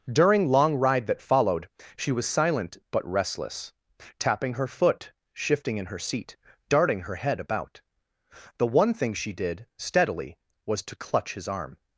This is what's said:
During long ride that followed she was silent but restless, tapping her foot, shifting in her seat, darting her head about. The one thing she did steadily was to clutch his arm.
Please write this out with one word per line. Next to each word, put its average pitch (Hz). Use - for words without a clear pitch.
During 180
long 143
ride 131
that 104
followed 101
she -
was 120
silent 151
but -
restless, -
tapping 123
her 131
foot, -
shifting 135
in 95
her 92
seat, -
darting 143
her 90
head 123
about. 87
The 120
one 185
thing 120
she 104
did 87
steadily 87
was 107
to -
clutch -
his 98
arm. 87